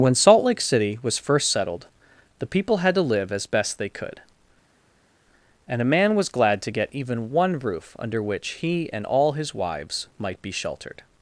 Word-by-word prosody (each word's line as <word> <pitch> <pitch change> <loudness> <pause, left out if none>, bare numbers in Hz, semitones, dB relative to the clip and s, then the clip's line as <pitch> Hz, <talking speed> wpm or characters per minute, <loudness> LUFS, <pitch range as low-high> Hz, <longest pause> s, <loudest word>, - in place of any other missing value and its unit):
When 130 -1 +5
Salt 205 - +9
Lake 245 -3 +1
City 105 -1 +1
was 115 -3 0
first 145 0 +2
settled, 85 0 -2 0.5
the - - -6
people 200 +4 +1
had 185 0 +2
to 190 - +4
live 105 - -1
as 100 0 -3
best - - -1
they - - -4
could, - - -11 1.5
and 120 -1 -2
a - - -1
man 185 - +4
was 195 -5 +2
glad 105 -5 +2
to 110 - -5
get 110 -1 -2
even 125 -4 -6
one 175 +3 +2
roof 130 - -7
under 115 -2 -4
which 105 -1 -5
he 165 -1 -2
and 105 -1 -7
all 140 +4 +3
his 155 0 -6
wives - - -5
might - - -8
be - - -9
sheltered. - - -7
130 Hz, 195 wpm, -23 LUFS, 110-175 Hz, 1.5 s, Salt